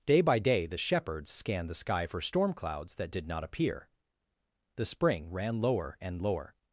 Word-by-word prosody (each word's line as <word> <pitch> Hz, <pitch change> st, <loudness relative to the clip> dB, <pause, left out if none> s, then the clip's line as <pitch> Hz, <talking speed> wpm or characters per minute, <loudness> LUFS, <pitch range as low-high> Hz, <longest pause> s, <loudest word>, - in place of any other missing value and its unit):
Day 150 Hz, +4 st, +8 dB
by 160 Hz, -9 st, +5 dB
day 125 Hz, -5 st, +4 dB
the 85 Hz, -, -7 dB
shepherds 80 Hz, -2 st, 0 dB
scanned 85 Hz, -3 st, -1 dB
the 85 Hz, -, -2 dB
sky 85 Hz, 0 st, +1 dB
for -, -, -6 dB
storm 190 Hz, +1 st, +2 dB
clouds 85 Hz, -, -7 dB
that -, -, -6 dB
did 75 Hz, -, -5 dB
not 80 Hz, -1 st, -4 dB
appear. 80 Hz, -, -2 dB, 0.9 s
The -, -, -1 dB
spring 80 Hz, +2 st, +2 dB
ran 110 Hz, +5 st, -2 dB
lower 125 Hz, 0 st, 0 dB
and 90 Hz, -2 st, -7 dB
lower. 105 Hz, +1 st, -2 dB
90 Hz, 185 wpm, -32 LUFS, 85-125 Hz, 0.9 s, Day